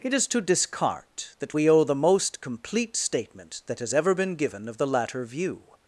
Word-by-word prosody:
It 260 +1 0
is 270 - +4
to 240 - +1
Descartes 180 -5 -1
that - - -9
we 150 +1 +2
owe 160 0 +8
the 145 -1 0
most 170 +8 +3
complete 210 - -5
statement 95 -5 -3
that - - -7
has 120 0 -3
ever 185 +6 +3
been 190 -2 -2
given 110 -7 -4
of 115 - -12
the 145 - 0
latter 125 -1 -2
view. 155 +11 -7
155 Hz, 205 wpm, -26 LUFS, 120-190 Hz, -, owe